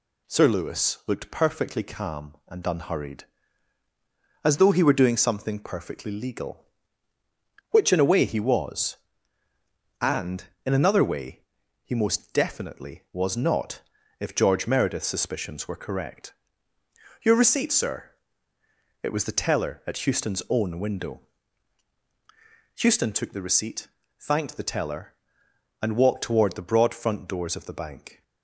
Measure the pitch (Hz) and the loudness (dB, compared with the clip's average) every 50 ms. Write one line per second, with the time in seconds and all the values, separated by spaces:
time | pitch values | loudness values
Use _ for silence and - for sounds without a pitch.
0 | _ _ _ _ _ _ - - 160 131 107 95 82 71 80 - - - - - | _ _ _ _ _ _ 2 4 4 4 4 2 -2 -4 -4 -4 -4 -4 -4 -6
1 | _ - 101 - - _ - - 160 151 - - 127 - - 120 104 - - - | _ -2 -2 -2 -4 _ 0 0 0 0 2 -2 -6 -4 -4 -6 -6 -6 -8 -6
2 | 104 87 78 76 73 73 73 _ _ _ 90 90 87 92 85 85 80 - 82 76 | -6 -6 -6 -6 -10 -12 -18 _ _ _ -12 -4 -4 -4 -4 -4 -4 -4 -4 -4
3 | 73 69 71 - - _ _ _ _ _ _ _ _ _ _ _ _ _ _ _ | -4 -8 -10 -14 -18 _ _ _ _ _ _ _ _ _ _ _ _ _ _ _
4 | _ _ _ _ _ _ _ _ - 151 143 - 190 202 170 175 170 147 139 139 | _ _ _ _ _ _ _ _ 0 0 6 6 6 6 8 6 6 6 8 8
5 | 131 120 117 - - 120 107 98 - 110 107 104 - - - 87 - - - - | 6 6 6 2 2 0 0 0 -4 -6 -6 -6 -6 -8 -8 -8 -8 -10 -12 -8
6 | - 110 101 104 120 127 117 - 73 67 - - _ _ _ _ _ _ _ _ | -6 -6 -6 -6 -6 -8 -6 -6 -8 -8 -10 -14 _ _ _ _ _ _ _ _
7 | _ _ _ _ _ _ _ _ _ _ _ _ _ _ - 226 - - 185 165 | _ _ _ _ _ _ _ _ _ _ _ _ _ _ 2 2 4 4 4 4
8 | 143 143 185 190 135 98 - 107 104 123 127 95 71 - - - - - - _ | 6 4 4 4 2 2 0 -2 2 2 0 0 0 -6 -6 -6 -6 -6 -6 _
9 | _ _ _ _ _ _ _ _ _ _ _ _ _ _ _ _ _ _ _ _ | _ _ _ _ _ _ _ _ _ _ _ _ _ _ _ _ _ _ _ _
10 | 117 131 139 127 87 90 92 92 - - _ _ _ 131 135 135 147 190 214 202 | -2 -2 -2 -2 -4 -4 -6 -8 -10 -16 _ _ _ 0 2 4 4 4 4 4
11 | 139 87 80 71 65 65 - _ _ _ _ _ _ _ _ _ _ _ 127 120 | 2 2 0 -4 -6 -10 -12 _ _ _ _ _ _ _ _ _ _ _ -2 0
12 | 107 98 - - _ _ _ 143 - - - - 98 80 - - 67 71 69 - | 0 0 -2 -4 _ _ _ -2 -2 -2 -4 -10 -10 -10 -10 -12 -12 -12 -12 -14
13 | _ _ - 90 92 92 90 117 127 165 120 69 - - - - _ _ _ _ | _ _ -4 -2 -2 -2 -2 -2 0 0 0 -2 -4 -6 -12 -16 _ _ _ _
14 | _ _ _ _ 104 - - - 110 98 95 90 - 113 131 131 107 92 92 82 | _ _ _ _ -10 -6 0 2 4 4 4 2 0 0 2 2 2 0 -2 -4
15 | - - - - - - 87 - - - 78 82 - - 82 - - - 98 95 | -6 -4 -4 -4 -4 -4 -6 -8 -8 -10 -10 -10 -8 -10 -10 -10 -8 -6 -6 -6
16 | 85 64 - - - - _ _ _ _ _ _ _ _ _ _ _ _ _ _ | -6 -8 -12 -16 -20 -20 _ _ _ _ _ _ _ _ _ _ _ _ _ _
17 | - - - _ _ 220 226 226 240 - - 285 240 - - - - 80 65 - | -20 -20 -20 _ _ 4 6 6 6 4 2 0 -2 0 0 0 0 -2 -4 -6
18 | - - _ _ _ _ _ _ _ _ _ _ _ _ _ _ _ _ _ _ | -12 -18 _ _ _ _ _ _ _ _ _ _ _ _ _ _ _ _ _ _
19 | - - - 104 - - - - - 165 156 123 90 76 71 - _ - 87 - | -6 -4 -2 -2 -2 -2 -2 -2 0 2 2 2 0 -2 -6 -8 _ -8 -8 -2
20 | - 143 120 - - 110 98 - - _ 123 123 104 90 82 85 98 107 101 92 | -2 -2 -2 0 -2 -4 -6 -6 -4 _ 0 0 0 0 -2 -4 -4 -4 -4 -4
21 | - 76 65 - _ _ _ _ _ _ _ _ _ _ _ _ _ _ _ _ | -6 -8 -10 -12 _ _ _ _ _ _ _ _ _ _ _ _ _ _ _ _
22 | _ _ _ _ _ _ _ _ _ _ _ _ _ _ _ - - 233 220 - | _ _ _ _ _ _ _ _ _ _ _ _ _ _ _ 0 2 2 2 2
23 | 139 113 101 - - - - 98 90 90 - - 107 113 110 - - _ _ _ | -2 -2 -2 -4 -6 -4 -6 -8 -4 0 0 0 -2 -2 -8 -10 -14 _ _ _
24 | _ _ _ _ - - 147 156 151 - - - - - - 104 82 76 73 76 | _ _ _ _ -2 -2 0 0 0 -6 -8 -8 -8 -4 -4 -4 -4 -4 -6 -8
25 | - - _ _ _ _ _ _ _ _ _ _ _ _ _ _ - 110 107 117 | -10 -16 _ _ _ _ _ _ _ _ _ _ _ _ _ _ -4 -2 2 4
26 | 131 131 127 - - - 117 113 107 98 - - 90 - 113 113 117 117 - - | 4 4 4 0 -4 0 4 4 4 4 0 -6 -4 2 4 4 4 4 0 -2
27 | - 120 104 95 95 90 98 90 87 82 - 92 - - 82 - 82 76 71 69 | -2 -2 -2 -2 -6 -6 -4 -4 -4 -4 -6 -8 -8 -10 -10 -8 -8 -8 -10 -14
28 | _ - - _ _ _ _ _ | _ -20 -20 _ _ _ _ _